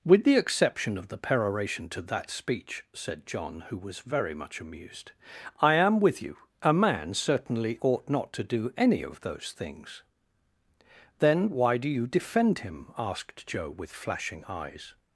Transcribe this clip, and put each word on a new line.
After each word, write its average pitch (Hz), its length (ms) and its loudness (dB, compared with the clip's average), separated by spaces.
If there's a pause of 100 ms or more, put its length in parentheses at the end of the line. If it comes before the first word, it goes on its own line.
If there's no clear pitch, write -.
"With 196 200 8
the 277 140 8
exception - 600 0
of 92 120 -10
the - 80 -10
peroration 104 720 -2
to - 140 -8
that 95 280 -6
speech," - 600 -6
said - 360 -10
John, 80 420 -8
who 107 80 -8
was 95 220 -10
very 120 340 -4
much 76 260 -10
amused, - 520 -14 (480)
"I 151 160 6
am 202 240 6
with 196 240 4
you. - 140 -10 (260)
A 156 100 6
man 123 400 2
certainly 117 680 0
ought 127 280 0
not 135 240 -2
to 113 100 -6
do 110 320 -4
any 226 280 4
of 71 180 -10
those - 320 -8
things." 76 480 -12 (1160)
"Then 165 300 6
why 123 280 2
do 123 100 -2
you 123 200 0
defend 208 520 2
him?" 73 380 -12
asked - 480 -6
Joe, 85 240 -6
with 85 220 -10
flashing - 540 -6
eyes. 85 500 -10 (200)